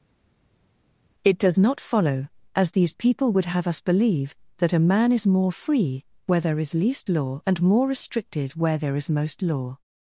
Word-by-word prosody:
It 195 -2 +4
does 185 -1 +2
not 230 +9 +3
follow, 145 - -1 0.3
as 190 -4 +2
these 175 -4 +2
people 245 +1 +1
would 190 -2 +1
have 175 0 -2
us 170 - +1
believe, 180 -7 0 0.2
that 170 0 0
a 165 - +3
man 205 +9 +4
is 230 -3 +2
more 190 -1 +3
free 170 - -2 0.2
where 180 -2 +2
there 160 -2 -2
is 155 0 -1
least 205 +6 0
law 140 -4 -2
and 185 -3 0
more 220 +9 +3
restricted 195 - -2
where 160 -1 -1
there 145 -2 -3
is 145 +2 -2
most 150 +5 -2
law. 135 -7 -3
175 Hz, 180 wpm, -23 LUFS, 155-200 Hz, 0.3 s, It